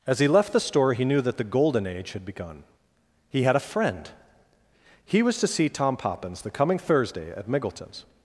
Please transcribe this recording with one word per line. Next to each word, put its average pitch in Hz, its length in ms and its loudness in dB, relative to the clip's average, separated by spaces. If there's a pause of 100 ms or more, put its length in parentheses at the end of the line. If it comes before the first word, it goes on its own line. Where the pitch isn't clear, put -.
As 127 120 0
he 143 80 4
left 202 260 4
the 247 60 4
store 135 340 2
he 123 120 0
knew 139 160 4
that 123 160 -2
the 120 80 -4
golden 120 420 2
age 92 260 -8
had 92 120 -10
begun. 85 400 -12 (640)
He 135 140 0
had 127 140 4
a 139 40 4
friend! 120 500 -4 (960)
He 208 180 2
was 240 180 0
to 208 60 2
see 156 220 0
Tom 135 280 0
Poppins 90 460 -6
the 110 80 -8
coming 165 280 0
Thursday 113 520 0
at 101 180 -10
Miggleton's. 113 560 -6 (200)